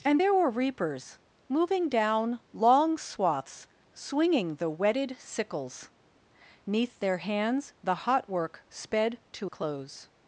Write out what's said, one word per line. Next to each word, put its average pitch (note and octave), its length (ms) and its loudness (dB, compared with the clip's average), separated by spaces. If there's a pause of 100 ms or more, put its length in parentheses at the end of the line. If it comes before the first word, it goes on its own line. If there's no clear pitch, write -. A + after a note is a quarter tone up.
And D4 160 4
there G4 160 4
were F4+ 180 4
reapers G#3 680 -4 (300)
moving E4+ 400 2
down A3+ 520 0 (120)
long C4+ 440 4
swaths - 720 -4 (260)
Swinging C#4 640 0
the D#3+ 160 -2
whetted G#3 480 -2
sickles: - 720 -8 (760)
'neath A3+ 360 -2
their F#3+ 160 0
hands G#3+ 560 -2 (100)
The F#3 120 0
hot B3 340 0
work F3 400 -4
sped A3+ 500 -2 (140)
to G3 180 -8
close. C#3+ 640 -8 (180)